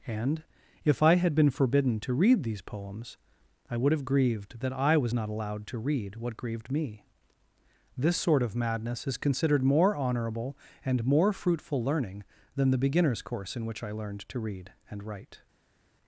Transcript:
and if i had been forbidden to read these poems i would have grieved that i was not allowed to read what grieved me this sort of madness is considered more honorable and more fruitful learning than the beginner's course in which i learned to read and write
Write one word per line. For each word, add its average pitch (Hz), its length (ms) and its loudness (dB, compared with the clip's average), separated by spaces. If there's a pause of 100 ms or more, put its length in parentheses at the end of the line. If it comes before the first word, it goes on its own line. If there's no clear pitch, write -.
and 127 360 -4 (400)
if 147 200 2
i 160 120 6
had 175 200 2
been 151 140 6
forbidden 131 520 2
to 131 120 -4
read 190 300 4
these 110 180 -4
poems 101 560 -10 (520)
i 120 80 -2
would 131 140 4
have 151 140 0
grieved 123 540 0
that 127 140 -4
i 143 240 2
was 120 160 2
not 110 180 0
allowed 107 380 -4
to 123 100 -6
read 110 380 -4
what 117 220 -6
grieved 117 340 -6
me 135 320 -4 (920)
this 156 180 2
sort 147 260 2
of 107 140 -2
madness 117 500 -2
is 131 120 -2
considered 143 440 2
more 156 320 4
honorable 123 640 -2 (300)
and 127 180 0
more 156 300 4
fruitful 156 500 -2
learning 113 400 -2 (320)
than 135 140 4
the 131 80 4
beginner's 139 440 2
course 98 340 -6
in 113 100 -4
which 113 180 -6
i 104 80 -6
learned 104 380 -6
to 127 100 -6
read 98 320 -6 (180)
and 101 140 -8
write 104 380 -12 (680)